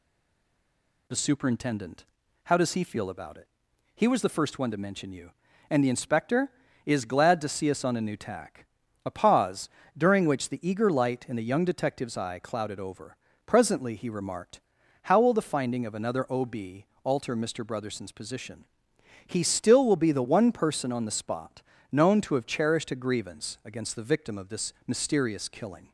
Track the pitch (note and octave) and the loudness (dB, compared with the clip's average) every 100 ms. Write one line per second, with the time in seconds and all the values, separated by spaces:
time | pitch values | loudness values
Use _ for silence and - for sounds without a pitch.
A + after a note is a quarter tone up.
0 | _ _ _ _ _ _ _ _ _ _ | _ _ _ _ _ _ _ _ _ _
1 | _ B2+ - C#3+ C3+ A#2 B2+ G#2+ F2+ - | _ -4 0 2 2 0 -2 -4 -8 -12
2 | _ _ _ _ - F3 E3+ F#3 F3 A#2+ | _ _ _ _ 0 2 2 0 -2 -4
3 | F#2+ F#2 D#2+ F2+ - _ _ _ _ - | -4 -8 -14 -16 -20 _ _ _ _ 0
4 | A#3 B3+ G3+ - D3 - B2 G#2 G2+ F#2+ | 2 2 0 0 -2 -2 -4 -4 -8 -10
5 | G2 F#2 E2+ _ _ _ _ D3+ C3+ A#2+ | -12 -14 -18 _ _ _ _ 4 4 2
6 | - D3+ - A#3+ C#4 _ _ _ - D3 | 2 0 2 0 0 _ _ _ -2 -2
7 | A2+ C3 D#3+ F3+ D3 - D3+ C#3 C3 A#2+ | 0 4 4 4 0 -2 -2 0 -2 -2
8 | G#2+ G#2 - F2+ D2+ _ _ _ _ _ | -4 -6 -10 -12 -14 _ _ _ _ _
9 | C3 - A3 D3+ F#2+ G2 - _ - C#3 | -12 2 4 6 2 -4 -14 _ -20 0
10 | E3 G3 E3 C3+ - C3+ E3+ F#3+ A3 C#3 | 4 4 4 0 -2 -6 -4 0 2 2
11 | B2 A#2+ - A#2 A2+ C#3 F3+ - D3+ - | 0 -2 -8 -6 -2 0 0 0 -4 -4
12 | A#2+ - F#2 F2+ - A#2+ G#2+ G2 F#2+ F2+ | -8 -6 -8 -8 -8 -6 -6 -6 -10 -10
13 | - _ _ _ - A3 G#3+ F3+ B2 A2 | -18 _ _ _ 4 4 4 0 -4 -6
14 | A#2+ G#2+ G2 F2+ - - _ _ _ _ | -8 -6 -6 -8 -12 -20 _ _ _ _
15 | - F#3+ B3 A3 - D3 B2+ B2 A#2 G#2+ | 2 4 6 2 -2 -2 -2 -2 -4 -4
16 | A2+ B2+ C3+ C3 B2+ A2+ F#2 F#2+ _ _ | -4 -4 -2 -4 -4 -6 -10 -14 _ _
17 | C3 C#3 - A#2 A2+ - A2+ A2 G#2 - | -4 -2 -2 -4 -4 -6 -6 -6 -8 -12
18 | G2 - G#2+ B2+ - D2+ _ _ _ _ | -14 -14 -12 -12 -12 -18 _ _ _ _
19 | _ - _ F3+ - - G#3+ B3+ B3+ F3 | _ -20 _ -2 0 2 8 8 8 4
20 | D#3+ C#3 B2 E3+ A#3+ - D#3 - B2+ A#2+ | 4 2 4 4 4 2 -2 -2 -4 -4
21 | G#2+ - - E2+ E2 - _ _ _ C3+ | -4 -6 -6 -8 -8 -20 _ _ _ 4
22 | F3 G#3 - C#3 - - D#3 D#3+ - C3 | 6 4 2 -4 -2 -2 0 0 -2 -6
23 | B2+ B2 F#2 D2+ - - A#2 A2+ G#2+ - | -2 -2 -4 -12 -12 -12 -14 -10 -8 -8
24 | A2+ D#3 - G2+ F#2+ G#2+ - _ - B2 | -2 -2 -2 -10 -8 -8 -8 _ -8 -6
25 | - D3+ B2 G2 - - A2 E2+ G2+ | -2 0 -2 -6 -10 -12 -14 -14 -20